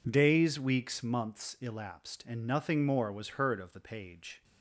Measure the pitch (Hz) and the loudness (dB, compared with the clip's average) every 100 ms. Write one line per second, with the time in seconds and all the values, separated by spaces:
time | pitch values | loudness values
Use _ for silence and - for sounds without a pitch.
0 | 113 135 147 160 165 143 131 131 123 - | 2 6 6 6 4 2 0 0 0 -6
1 | 117 120 110 107 - - 123 110 101 82 | -2 0 -2 -8 -14 -10 -8 -8 -10 -12
2 | - - - 117 113 143 151 151 143 135 | -16 -16 -10 -6 0 0 2 2 4 2
3 | 110 101 104 - 135 107 90 92 - 110 | 0 -4 -8 -2 0 0 -6 -16 -12 -12
4 | 92 85 - - _ _ | -12 -16 -18 -18 _ _